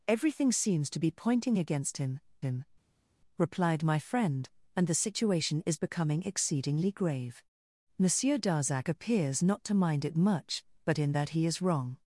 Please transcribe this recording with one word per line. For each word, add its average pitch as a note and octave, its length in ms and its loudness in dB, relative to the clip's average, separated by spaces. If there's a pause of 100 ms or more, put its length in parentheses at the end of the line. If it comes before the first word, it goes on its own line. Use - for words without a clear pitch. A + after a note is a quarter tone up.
"Everything C4+ 440 2
seems E3 380 0
to - 100 -6
be D#3+ 120 2
pointing A#3 460 0
against D3+ 400 -2
him C3+ 220 -4 (220)
him," C3 220 -4 (720)
replied E3 460 0
my D#3 160 2
friend, D3 500 -2 (260)
"and F3+ 120 2
the E3 80 0
situation F3+ 680 0
is E3 140 -2
becoming D#3 440 -2
exceedingly D#3 680 -2
grave. C3 520 -4 (540)
Monsieur B3+ 400 2
Darzac D3+ 520 0
appears D#3+ 520 0
not F3+ 240 2
to G#3 100 -2
mind D#3+ 300 2
it D3+ 120 -4
much; F3+ 460 0 (220)
but D3+ 140 2
in C#3+ 140 2
that D3 180 0
he E3 160 2
is E3 140 -2
wrong. C#3 360 0 (180)